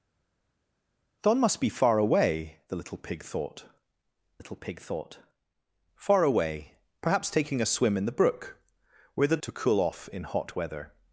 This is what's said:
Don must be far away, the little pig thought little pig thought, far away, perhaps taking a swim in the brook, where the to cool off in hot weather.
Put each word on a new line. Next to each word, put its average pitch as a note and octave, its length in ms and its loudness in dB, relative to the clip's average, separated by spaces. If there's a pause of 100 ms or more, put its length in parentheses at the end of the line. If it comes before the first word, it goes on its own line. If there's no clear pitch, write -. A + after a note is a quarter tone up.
(1200)
Don A3 160 4
must B3 220 2
be C3 80 2
far A#2 300 4
away, G#2 600 2 (100)
the F#2 80 -4
little E2+ 200 -10
pig - 260 -10
thought - 420 -8 (720)
little - 180 -14
pig - 240 -10
thought, - 400 -8 (760)
far G3 300 2
away, D#2+ 500 0 (260)
perhaps F3 280 0
taking C#3+ 320 0
a A2+ 40 2
swim A2 300 2
in F#2+ 100 0
the A#2+ 120 -4
brook, - 400 0 (580)
where C#3 120 2
the D#3 140 2
to - 80 -8
cool G#2+ 300 2
off - 300 -2
in F2+ 120 -8
hot - 320 -4
weather. D#2 400 -6 (180)